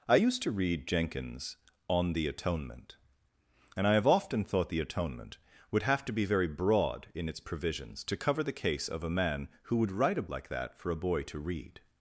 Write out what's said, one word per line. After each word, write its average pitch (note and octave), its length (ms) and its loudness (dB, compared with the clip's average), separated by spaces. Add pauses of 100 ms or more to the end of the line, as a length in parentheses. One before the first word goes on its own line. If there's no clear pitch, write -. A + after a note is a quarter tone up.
I A#2+ 80 8
used A#3 300 4
to C#3+ 80 0
read F2 360 0
Jenkins' C2+ 680 -2 (320)
"On F2 240 2
the D#2+ 120 0
Atonement;" C#2 720 -4 (800)
and F#2+ 100 2
I G#2 100 6
have G#2+ 120 6
often C#3+ 380 2
thought F2+ 240 0
the D#2+ 100 0
atonement C2 560 -4 (360)
would G#2 100 2
have C3+ 240 0
to A2+ 80 -4
be G#2 100 0
very F#2 240 2
broad D#2+ 680 2
in E2+ 140 -4
its - 140 -8
provisions D2 640 -6
to G2+ 100 -2
cover D3 260 -2
the C3+ 200 -4
case D#2 260 -2
of D#2+ 160 -6
a E2 60 -2
man D#2+ 400 0 (140)
who A#2+ 120 -2
would A2 160 2
write C#3 260 0
a F2+ 120 -6
like C#2 220 -8
that B1+ 280 -6
for F2 120 -4
a E2 140 -4
boy F2 180 0
to - 160 -10
read. D#2 420 -8 (200)